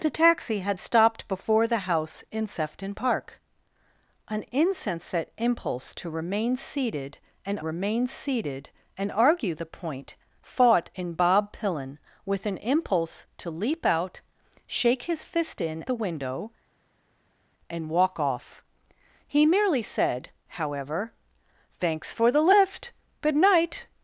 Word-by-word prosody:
The 310 Hz, -, +2 dB
taxi 320 Hz, -11 st, +4 dB
had 200 Hz, -1 st, -2 dB
stopped 225 Hz, +2 st, +3 dB
before 220 Hz, +3 st, +2 dB
the 230 Hz, -4 st, 0 dB
house 160 Hz, -3 st, -2 dB
in 220 Hz, 0 st, -2 dB
Sefton 190 Hz, +4 st, -5 dB
Park. 250 Hz, +4 st, -2 dB, 0.9 s
An 215 Hz, 0 st, -3 dB
insensate 210 Hz, -, -1 dB
impulse 230 Hz, -, -2 dB
to 170 Hz, -, -6 dB
remain 200 Hz, +10 st, -1 dB
seated 225 Hz, -, -4 dB, 0.3 s
and 200 Hz, +1 st, -3 dB
remain 195 Hz, +10 st, -1 dB
seated 220 Hz, -, -4 dB, 0.3 s
and 200 Hz, +1 st, -3 dB
argue 235 Hz, -, +3 dB
the 165 Hz, +2 st, -7 dB
point 155 Hz, -5 st, -9 dB, 0.3 s
fought 240 Hz, -9 st, +4 dB
in 180 Hz, -2 st, -5 dB
Bob 185 Hz, +5 st, +3 dB
Pillin 150 Hz, -9 st, -4 dB, 0.3 s
with 195 Hz, +1 st, -2 dB
an 200 Hz, -2 st, -1 dB
impulse 205 Hz, -, 0 dB
to 170 Hz, -, -5 dB
leap 225 Hz, -, -3 dB
out, 170 Hz, +3 st, +1 dB, 0.4 s
shake 245 Hz, +1 st, +2 dB
his 335 Hz, -2 st, -3 dB
fist 335 Hz, -3 st, -2 dB
in 160 Hz, 0 st, -3 dB
the 255 Hz, -, 0 dB
window, 170 Hz, -, -4 dB, 1.2 s
and 165 Hz, -2 st, -6 dB
walk 185 Hz, +2 st, +2 dB
off. 135 Hz, -4 st, -3 dB, 0.6 s
He 295 Hz, +1 st, +4 dB
merely 355 Hz, -, +4 dB
said, 125 Hz, -, -1 dB, 0.3 s
however: 155 Hz, +7 st, -3 dB, 0.6 s
"Thanks 160 Hz, -3 st, -2 dB
for 230 Hz, +1 st, +4 dB
the 295 Hz, -, +4 dB
lift. 395 Hz, +7 st, +5 dB, 0.3 s
Good 300 Hz, -1 st, +2 dB
night!" 340 Hz, -1 st, +4 dB
205 Hz, 130 wpm, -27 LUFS, 165-255 Hz, 1.2 s, lift